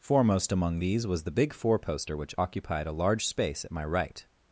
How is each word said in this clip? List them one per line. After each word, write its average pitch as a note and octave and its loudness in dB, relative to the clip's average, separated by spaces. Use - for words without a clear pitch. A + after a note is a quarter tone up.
Foremost A2+ 4
among F2 2
these G2+ 0
was F2 0
the E2+ -4
big C3 0
four A2+ 0
poster D2+ -4
which D2+ -8
occupied F2 -4
a D#2+ -4
large F#2+ 0
space - -4
at - -12
my D#2+ -4
right. E2 -2